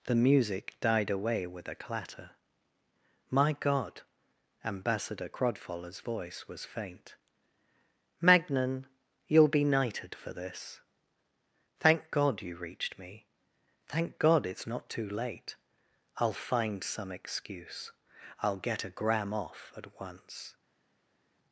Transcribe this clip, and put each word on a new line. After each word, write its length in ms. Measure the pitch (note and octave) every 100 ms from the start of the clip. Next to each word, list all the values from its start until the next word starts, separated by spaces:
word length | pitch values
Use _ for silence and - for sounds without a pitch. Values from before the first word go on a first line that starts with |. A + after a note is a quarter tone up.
The 100 | -
music 600 | A#2 B2 C#3+ G#2+ F#2+ - -
died 300 | A2+ A2+ G#2
away 340 | G2 G#2+ A2
with 220 | F2+ F2+ F2
a 80 |
clatter." 560 | D#2+ - A2+ G2 - F#2 _ _ _ _ _ _ _ _ _ _
My 220 | C3 D3
God," 480 | D3 C#3+ C#3 F#2 - - _ _ _ _ _
Ambassador 640 | A2+ F#2+ F#2+ A2 - G2+ F2+
Crodfoller's 720 | - B2+ G#2+ - F2 F2 -
voice 480 | - A2+ F2 - -
was 180 | F2
faint. 500 | - - G2 F2+ - - _ _ _ _ _ _ _ _ _ _
"Magnan, 680 | E3+ F3+ D#3 C3+ B2+ C3 C3 _ _ _ _
you'll 200 | D#3 D3+
be 160 | D3
knighted 520 | C#3+ C#3 B2+ - F#2+
for 180 | - -
this. 480 | F2 F#2 - - - _ _ _ _ _ _ _ _ _ _
Thank 300 | D#3 D#3+ -
God 320 | D3 C#3+ G#2
you 160 | F#2 E2+
reached 400 | E2+ F2+ - -
me. 300 | F2+ G#2+ _ _ _ _ _ _
Thank 320 | - D#3 E3+ -
God 300 | D#3 E3 F#2
it's 180 | F#2
not 240 | - A#2+ -
too 180 | - G#2
late. 480 | G#2 B2 F2 - - _ _ _ _ _ -
I'll 220 | A#2 G2+
find 440 | - B2 A2 G2
some 280 | - - F#2+
excuse. 800 | F2+ - - - F#2 E2+ - - _ _ - - -
I'll 180 | G#2 G2
get 260 | A#2+ A2
a 60 | G2
gram 460 | - G#2+ A2+ G2+
off 360 | G#2 D#2+ - -
at 240 | - G2+ -
once." 560 | F#2+ F2+ - - - - _ _ _ _ _ _ _ _ _